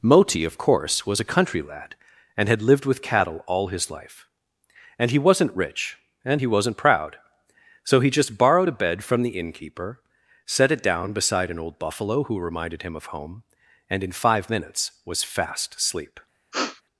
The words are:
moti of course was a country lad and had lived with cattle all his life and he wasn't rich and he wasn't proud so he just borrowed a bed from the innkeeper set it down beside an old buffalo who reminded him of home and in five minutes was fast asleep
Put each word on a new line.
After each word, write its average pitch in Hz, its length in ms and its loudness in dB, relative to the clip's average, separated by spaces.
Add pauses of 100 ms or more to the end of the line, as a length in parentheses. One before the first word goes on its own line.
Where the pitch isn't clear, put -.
moti 127 400 6
of 80 140 -4
course - 480 0
was 101 140 -2
a 117 60 -4
country 180 360 0
lad 73 340 -14 (400)
and 104 140 0
had 113 120 2
lived 139 240 6
with 135 180 0
cattle 87 420 0
all 92 220 -2
his 90 240 -6
life - 340 -18 (720)
and 120 140 0
he 143 80 2
wasn't 175 360 4
rich - 420 -4 (260)
and 139 180 -2
he 131 80 -2
wasn't 107 300 0
proud 78 400 2 (680)
so 131 160 4
he 135 100 2
just 127 260 0
borrowed 170 320 4
a 175 60 -2
bed 95 320 -2
from 120 160 0
the 110 180 -2
innkeeper 85 640 -10 (460)
set 135 240 2
it 147 120 -2
down 92 300 -2
beside 92 380 -2
an 82 80 -8
old 80 200 -10
buffalo 107 460 -4
who 104 140 -4
reminded 82 420 -6
him 82 160 -10
of 78 100 -14
home 82 360 -12 (480)
and 98 120 -2
in 92 100 -6
five 110 360 0
minutes - 440 -6 (120)
was 87 180 -6
fast - 520 -6
asleep - 460 -6 (800)